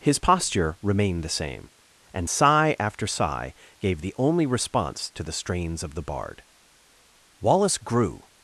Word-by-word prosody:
His 145 Hz, -2 st, +4 dB
posture 105 Hz, -, +2 dB
remained 100 Hz, -5 st, 0 dB
the 80 Hz, -, -1 dB
same; 75 Hz, -6 st, -7 dB, 0.4 s
and 85 Hz, -3 st, -4 dB
sigh 150 Hz, -, +6 dB
after 105 Hz, +1 st, -3 dB
sigh 65 Hz, -, -2 dB, 0.2 s
gave 95 Hz, -6 st, -2 dB
the 95 Hz, +1 st, -7 dB
only 155 Hz, +5 st, +3 dB
response 125 Hz, -4 st, -1 dB
to -, -, -9 dB
the -, -, -10 dB
strains 85 Hz, -2 st, -4 dB
of -, -, -12 dB
the -, -, -7 dB
bard. -, -, -9 dB, 1.0 s
Wallace 190 Hz, 0 st, +4 dB
grew 120 Hz, -4 st, -1 dB
100 Hz, 150 wpm, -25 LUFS, 85-145 Hz, 1.0 s, sigh